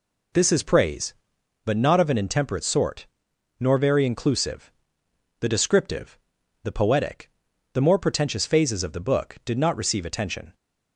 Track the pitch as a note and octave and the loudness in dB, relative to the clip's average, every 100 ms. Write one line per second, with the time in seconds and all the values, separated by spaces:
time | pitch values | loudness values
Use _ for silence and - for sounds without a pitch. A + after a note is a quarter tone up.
0 | _ _ _ E3+ F3+ D#3 - E3 F2 D2 | _ _ _ 0 2 0 4 4 4 -2
1 | - _ _ _ _ _ - G#2+ C3+ F3+ | -10 _ _ _ _ _ -2 2 4 4
2 | D#3 A#2 G2 D3 C3+ F2 - D3+ F2+ - | 4 0 0 -2 -2 -4 -2 0 -2 -4
3 | - _ _ _ _ _ B2+ C3+ C#3 C#3+ | -20 _ _ _ _ _ 2 2 4 2
4 | C3 A2+ D3 B2 - - _ _ _ _ | 0 0 0 0 -4 -8 _ _ _ _
5 | _ _ _ _ A#2 G#2+ - G3 - D#2+ | _ _ _ _ -2 -2 2 2 2 -10
6 | - _ _ _ _ _ - - G#2+ C#3 | -10 _ _ _ _ _ -8 -2 2 2
7 | - - - _ _ _ _ - C#3+ F#3+ | -2 -10 -20 _ _ _ _ 0 2 2
8 | F3 - D3 G#2+ - D#3 D3+ G2+ F2 F2 | 0 -2 -2 -4 0 2 2 -2 -6 -6
9 | G2+ A2+ - - - A#2 D#3+ C3+ A2 G#2 | -2 -2 -4 -12 -6 -2 -2 -2 -4 -4
10 | E2 - G2+ - - _ _ _ _ | -4 -6 -6 -8 -14 _ _ _ _